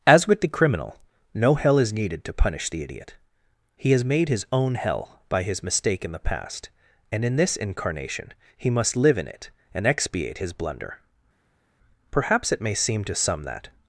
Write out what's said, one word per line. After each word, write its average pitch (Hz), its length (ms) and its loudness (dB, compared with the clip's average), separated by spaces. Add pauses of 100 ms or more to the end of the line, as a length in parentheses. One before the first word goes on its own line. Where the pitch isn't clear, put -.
As 156 200 8
with 208 140 2
the 180 60 0
criminal 104 500 0 (360)
no 120 220 4
hell 143 220 4
is 117 160 2
needed 98 320 -4
to - 80 -10
punish - 360 2
the 80 140 -6
idiot. 67 320 -16 (640)
He 135 140 0
has 127 120 4
made 147 240 0
his 117 240 -2
own 131 240 2
hell - 540 -6
by 92 140 0
his 95 200 -4
mistake 95 400 -2
in 82 80 -8
the 82 80 -10
past - 500 -6 (420)
and 110 120 -2
in 123 140 0
this 180 180 2
incarnation 87 800 -8 (240)
he - 120 -2
must 120 280 0
live 139 200 6
in 76 100 -6
it - 240 -18 (220)
and 98 140 -2
expiate 92 520 -2
his 87 140 -6
blunder. 73 460 -8 (1120)
Perhaps 214 400 0
it - 100 -2
may 110 120 -2
seem 107 300 -2
to 92 120 -6
some 78 280 -2
that 62 260 -12 (180)